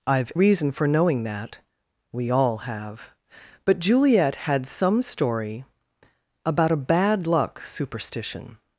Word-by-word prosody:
I've 130 Hz, -3 st, +1 dB
reason 180 Hz, -5 st, +3 dB
for 150 Hz, +2 st, -1 dB
knowing 155 Hz, -4 st, +2 dB
that. 105 Hz, 0 st, -8 dB, 0.5 s
We 120 Hz, 0 st, -4 dB
all 125 Hz, -3 st, +2 dB
have. 105 Hz, -2 st, -10 dB, 0.5 s
But 195 Hz, -1 st, +3 dB
Juliet 215 Hz, -, +4 dB
had 140 Hz, -3 st, -2 dB
some 190 Hz, -, +1 dB
story 115 Hz, -, -3 dB, 0.8 s
about 160 Hz, +1 st, +2 dB
a -, -, +3 dB
'bad 175 Hz, +6 st, +1 dB
luck' 165 Hz, -5 st, 0 dB
superstition. -, -, -7 dB
145 Hz, 125 wpm, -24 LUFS, 125-180 Hz, 0.8 s, Juliet